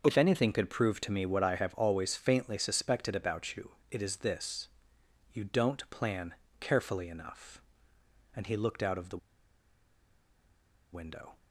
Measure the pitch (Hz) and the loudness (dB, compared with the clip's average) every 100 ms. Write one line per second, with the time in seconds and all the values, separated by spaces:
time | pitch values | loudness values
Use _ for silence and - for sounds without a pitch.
0 | 151 139 170 180 113 107 98 - 113 101 | 6 6 6 6 4 4 0 2 2 2
1 | - 101 92 95 95 92 95 - 110 98 | -2 -2 2 2 2 2 -2 2 2 2
2 | 95 - - 127 - 104 - - - 123 | 0 0 2 2 0 -4 -2 -2 0 -2
3 | - 98 87 82 - - - _ _ 117 | -2 -2 -2 -4 -6 -10 -14 _ _ -6
4 | 101 - 110 87 - - - _ _ _ | -4 -2 -2 -2 -6 -8 -12 _ _ _
5 | _ _ _ 113 101 120 120 139 - - | _ _ _ -10 -2 2 2 0 -12 -4
6 | 113 92 87 - _ _ - 127 - 95 | -4 -4 -8 -12 _ _ 2 2 2 -6
7 | 87 82 80 - - - _ _ _ _ | -6 -10 -14 -16 -20 -20 _ _ _ _
8 | _ _ _ - 95 107 110 - 101 92 | _ _ _ -10 -4 -2 -2 0 -2 -2
9 | 92 90 _ _ _ _ _ _ _ _ | -6 -12 _ _ _ _ _ _ _ _
10 | _ _ _ _ _ _ _ _ _ 87 | _ _ _ _ _ _ _ _ _ -12
11 | 82 - - - _ | -12 -12 -16 -20 _